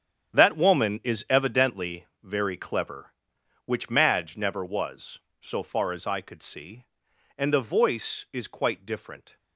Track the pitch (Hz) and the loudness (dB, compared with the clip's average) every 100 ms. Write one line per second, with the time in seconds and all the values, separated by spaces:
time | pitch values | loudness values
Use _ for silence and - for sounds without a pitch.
0 | _ _ _ 127 185 160 180 165 107 104 | _ _ _ 6 6 6 4 6 4 0
1 | 123 110 - 131 135 117 131 98 87 87 | -2 -4 2 2 4 2 2 0 -8 -8
2 | _ _ 98 101 101 90 - 101 85 69 | _ _ -6 -2 -2 -4 -4 -4 -4 -8
3 | - _ _ _ _ _ - 120 - 123 | -18 _ _ _ _ _ -4 -4 0 2
4 | 156 98 85 107 101 98 90 101 76 65 | 2 2 -4 -4 -4 -4 -6 -4 -4 -8
5 | - - _ _ - 110 92 113 95 87 | -18 -18 _ _ -8 -8 -4 -2 -2 -4
6 | 104 98 - 85 - - 78 120 _ _ | -4 -6 -8 -16 -14 -14 -16 -18 _ _
7 | _ _ _ - 143 143 110 185 226 117 | _ _ _ -4 2 2 2 2 2 0
8 | - - - 131 110 - 127 110 98 107 | -6 -8 -8 -8 -8 -2 -2 -2 -6 -8
9 | - 71 - _ _ | -8 -18 -18 _ _